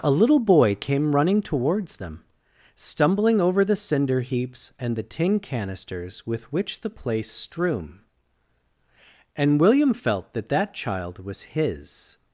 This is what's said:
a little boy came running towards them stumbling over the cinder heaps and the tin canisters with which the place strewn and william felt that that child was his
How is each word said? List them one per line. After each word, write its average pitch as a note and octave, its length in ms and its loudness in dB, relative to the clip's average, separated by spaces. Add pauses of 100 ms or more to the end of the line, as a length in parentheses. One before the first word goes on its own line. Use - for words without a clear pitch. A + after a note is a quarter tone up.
a D3+ 60 2
little A3+ 300 4
boy D#3+ 340 6
came C#3+ 420 0
running F#3 280 2
towards D#3+ 540 -2
them E2 260 -10 (520)
stumbling G#3 640 2
over F#3 240 2
the G3 120 2
cinder C#3 460 0
heaps B2 580 -4
and A#2+ 160 -2
the A2 60 -6
tin F#3+ 380 0
canisters F#2+ 840 -8
with A2+ 260 -6
which F3+ 280 -4
the - 80 -8
place A2+ 420 -4
strewn G2 680 -4 (1400)
and D3 240 4
william C4 320 6
felt G2+ 400 -2
that A2+ 160 -6
that F3 240 -2
child F#2 520 -6
was F#2+ 180 -10
his F#2+ 760 -6 (180)